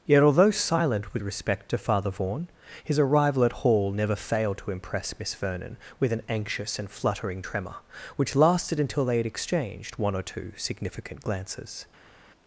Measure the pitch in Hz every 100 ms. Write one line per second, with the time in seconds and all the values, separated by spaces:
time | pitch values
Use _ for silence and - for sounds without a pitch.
0 | - 143 147 143 208 208 - 165 165 107
1 | 104 120 101 - - 98 - 117 - 101
2 | 98 - 95 120 175 - - - - 147
3 | 139 147 147 135 120 - 127 107 98 101
4 | 107 104 - 110 107 98 - 92 - 98
5 | - - - - 98 90 - - - -
6 | 127 113 - 110 104 - 104 - 101 -
7 | 113 98 98 92 - 104 90 - _ -
8 | - - 139 135 160 180 - 151 139 -
9 | 127 120 110 - - 175 110 95 95 -
10 | 101 95 92 - 95 - - 98 95 -
11 | - - - 95 92 - - - - _
12 | - - - _